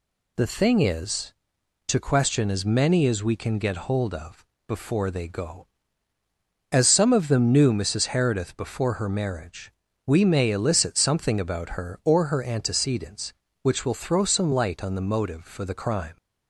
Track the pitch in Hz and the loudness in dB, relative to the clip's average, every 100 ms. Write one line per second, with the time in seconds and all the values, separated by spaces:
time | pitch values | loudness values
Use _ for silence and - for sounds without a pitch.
0 | _ _ _ - 117 - 214 240 113 80 | _ _ _ -4 -4 0 2 4 2 -2
1 | 95 - - _ _ _ _ _ - 135 | -6 -8 -8 _ _ _ _ _ -4 -4
2 | - 139 135 - 104 95 98 117 147 180 | 2 0 2 0 -2 -2 0 2 4 4
3 | 135 107 110 113 117 107 101 90 - 131 | 2 0 -2 -2 -2 -2 -2 -4 -2 -2
4 | 120 80 78 - _ _ - 110 - 113 | -2 -6 -12 -20 _ _ -10 -10 -4 -4
5 | 95 90 85 90 87 87 - _ _ _ | -2 -4 -8 -8 -10 -12 -20 _ _ _
6 | _ _ _ _ _ _ _ 135 123 - | _ _ _ _ _ _ _ 2 4 4
7 | 226 240 151 131 120 135 143 104 98 110 | 6 4 4 4 6 6 6 4 -2 -2
8 | - 127 127 98 87 - 98 - 127 104 | -2 0 0 -2 -6 -10 -12 -4 -4 -2
9 | 104 101 104 87 85 - - _ _ _ | -4 -2 -4 -8 -14 -20 -20 _ _ _
10 | - 156 202 151 120 101 120 170 85 - | 2 4 4 4 2 2 2 0 0 0
11 | - 160 - 104 87 85 85 - 87 - | 0 0 0 -2 -2 -6 -6 -8 -10 -2
12 | - 165 156 143 123 113 - - 135 120 | 2 2 2 -2 -2 -4 -4 -4 -2 -4
13 | 78 104 - _ _ _ 131 131 131 117 | -6 -12 -14 _ _ _ -2 0 -4 -6
14 | - 175 202 - 170 131 110 85 98 95 | -2 0 0 0 0 0 0 -4 -6 -4
15 | 95 110 104 82 - - 92 92 120 104 | -2 -2 -2 -8 -16 -10 -8 -6 -4 -4
16 | 80 - _ _ | -6 -16 _ _